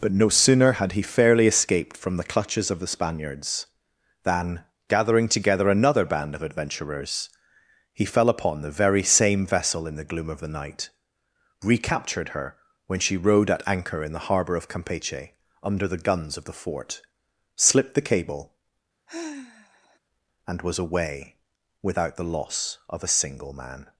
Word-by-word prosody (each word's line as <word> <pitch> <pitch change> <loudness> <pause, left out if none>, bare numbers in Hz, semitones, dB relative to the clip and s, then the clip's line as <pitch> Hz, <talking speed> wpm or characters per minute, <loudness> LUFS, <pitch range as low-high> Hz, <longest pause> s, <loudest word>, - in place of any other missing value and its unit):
But 110 - 0
no 105 +3 +4
sooner 130 +4 +7
had 95 -5 -2
he 100 0 -2
fairly 115 0 +5
escaped 110 - +3
from 90 -1 -5
the 85 - -4
clutches - - -2
of - - -4
the - - -8
Spaniards 75 -3 -4 0.6
than, 90 -2 -2 0.3
gathering 115 0 +3
together 100 -2 +3
another 110 +9 +4
band 75 0 -4
of 75 - -10
adventurers, 75 -1 -6 0.6
he - - -2
fell - - +2
upon 75 -1 0
the 75 - -8
very 100 +4 +2
same 100 0 +6
vessel 85 -2 0
in 80 -1 -9
the 80 0 -11
gloom 80 +1 -7
of 80 -2 -9
the 80 - -10
night, 75 -2 -9 0.7
recaptured 115 +2 -1
her - - -8 0.3
when 95 -1 -4
she 95 +1 +1
rode 105 +2 +3
at - - -1
anchor 90 -5 -3
in 75 - -8
the 80 - -9
harbor 90 -2 0
of 85 - -6
Campeche - - -8 0.3
under 100 0 -2
the 95 -1 -5
guns 80 -3 -3
of - - -15
the - - -12
fort, - - -9 0.5
slipped - - +6
the - - +2
cable, 70 -1 -3 1.9
and 90 0 -7
was 90 -1 -4
away 85 -6 -5 0.5
without - - -3
the 90 - -7
loss 85 -2 -4
of - - -9
a - - -8
single 70 +1 +1
man. 65 +1 -15
90 Hz, 160 wpm, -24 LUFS, 75-100 Hz, 1.9 s, sooner